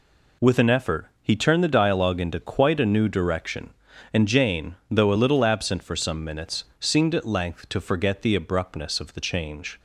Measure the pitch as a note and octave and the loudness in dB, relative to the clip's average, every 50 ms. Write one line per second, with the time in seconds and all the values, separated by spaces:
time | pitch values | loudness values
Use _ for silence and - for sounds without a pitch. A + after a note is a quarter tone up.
0 | _ _ _ _ _ _ _ _ A#2+ B2+ B2 - A#2+ A#2 B2 C3 - - E2 D#2 | _ _ _ _ _ _ _ _ 2 4 4 6 4 4 4 2 0 -2 -4 -4
1 | - _ _ _ _ - B2 - - D#3 D#3+ E3+ F3+ E3 C#3 A2+ G2+ G2+ G2 F#2 | -6 _ _ _ _ 0 0 2 2 2 2 2 2 2 2 2 4 4 2 2
2 | F#2 F#2 F2+ F2 F2+ E2 E2 E2+ - - - - C3+ D3 D#3+ D3 B2 G#2 G#2 G#2+ | 2 0 0 -2 -4 -4 -6 -8 -10 -6 0 2 2 2 4 2 2 2 2 2
3 | A2 G#2 - G2 F2 F2 E2 E2 _ - - - - - - _ _ _ - - | 2 0 0 0 0 0 -2 -4 _ -10 -12 -10 -12 -14 -20 _ _ _ -20 -20
4 | - - - A2 G#2+ G2+ A2 C#3 C3+ G#2+ F2+ D#2+ D#2 D#2 F2 _ _ _ G#2+ A2 | -16 -2 0 2 2 4 4 2 2 2 -2 -4 -6 -10 -14 _ _ _ 2 2
5 | G#2+ G2+ G2+ G#2+ A#2+ C3 D3 C#3 A#2+ A2 A2 G2+ - - G2 E2+ - - E2+ - | 4 4 4 2 2 2 2 2 2 2 0 0 -2 -6 -6 -6 -6 -8 -8 -6
6 | - F2+ D#2+ D#2+ D#2 D#2 D#2 D#2 D#2+ - - - - _ _ _ - - - D3+ | -6 -6 -6 -6 -8 -8 -8 -10 -10 -8 -10 -12 -12 _ _ _ -6 0 0 2
7 | D#3+ D#3+ D#3+ E3 - A2+ G#2 F#2 F2 F2 D#2+ - - _ - F#2+ - - G2+ F2 | 2 2 -2 -4 -4 -2 -2 -2 -2 -4 -8 -12 -14 _ -8 -8 -2 -2 -2 0
8 | F#2+ G2 G2 - - A#2 G#2 F#2 D#2+ - F#2 F#2 F#2 - - E2 D2 - - - | 0 -2 -2 -2 -2 0 0 0 -2 -2 -4 -4 -4 -4 -8 -10 -8 -6 -8 -8
9 | D#2 - _ F2 - - - F2+ D#2+ D2+ D2+ D2 D2 - - _ | -8 -10 _ -10 -8 -4 -4 -4 -6 -6 -10 -12 -14 -16 -14 _